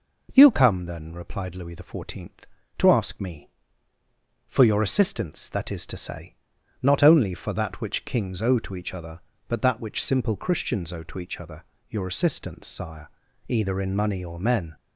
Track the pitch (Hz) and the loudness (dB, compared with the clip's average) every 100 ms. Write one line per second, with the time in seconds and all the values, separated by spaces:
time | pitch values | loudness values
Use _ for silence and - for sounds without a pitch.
0 | _ _ - - 285 - 127 92 87 85 | _ _ 0 8 8 8 2 2 -6 -8
1 | 80 85 87 - 92 90 85 82 - 92 | -8 -10 -6 -6 -6 -8 -10 -10 -8 -8
2 | - 101 87 _ - - _ - 190 127 | -8 -10 -12 _ -20 -20 _ 2 4 4
3 | - - 92 80 - _ _ _ _ _ | 0 -4 -8 -8 -20 _ _ _ _ _
4 | _ _ _ _ _ - 117 104 107 - | _ _ _ _ _ 2 4 4 4 4
5 | 196 - 87 - - 101 - 95 - 95 | 4 2 -4 -2 -2 -2 -4 -2 0 0
6 | - 85 90 _ _ _ _ _ 131 143 | 0 -2 -14 _ _ _ _ _ 0 4
7 | 147 165 101 87 - 101 107 - 101 - | 6 6 2 -4 -6 -4 -4 -6 -6 -6
8 | - 120 95 90 117 123 - 95 - 90 | -4 -4 -4 -4 0 0 -2 -8 -8 -10
9 | 82 80 _ _ _ 113 127 117 110 - | -10 -14 _ _ _ 0 0 -2 -4 4
10 | - 131 117 101 - 180 - 104 85 85 | 4 4 0 -2 -2 -2 0 -2 -4 -8
11 | 82 95 87 - 82 80 _ _ _ 104 | -8 -8 -8 -10 -10 -14 _ _ _ -6
12 | 92 - 175 - - 78 - - 82 80 | 0 2 4 2 -2 -4 -2 0 -2 -12
13 | 76 _ _ _ - 120 95 95 95 98 | -18 _ _ _ -4 -2 -2 -2 -2 0
14 | 107 95 87 85 104 117 85 - _ | -2 -4 -8 -4 -2 -2 -4 -14 _